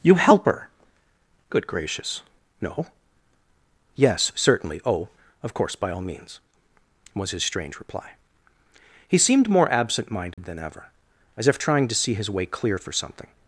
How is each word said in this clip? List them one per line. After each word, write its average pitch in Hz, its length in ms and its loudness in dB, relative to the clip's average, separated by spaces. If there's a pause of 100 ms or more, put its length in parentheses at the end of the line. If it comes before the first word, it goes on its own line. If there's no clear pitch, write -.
You 175 120 10
help 196 300 6
her! - 260 0 (800)
Good - 160 -2
gracious - 560 -8 (360)
no 98 280 -6 (1080)
yes 131 400 2
certainly 85 480 0
oh! 92 260 -2 (340)
of 117 100 -8
course - 220 -4
by 95 160 -6
all 90 120 -8
means," - 380 -12 (760)
was 95 160 -6
his 87 100 -6
strange 76 380 -8
reply. - 320 -14 (960)
He 180 100 2
seemed 254 300 4
more 185 240 6
absent 117 360 0
minded 90 360 -8
than 87 120 -12
ever, - 360 -12 (440)
as 127 120 2
if 139 100 2
trying 143 300 0
to - 80 -4
see 117 180 -2
his 104 160 -4
way 92 160 -2
clear 98 320 -2
for - 140 -12
something. - 340 -10 (200)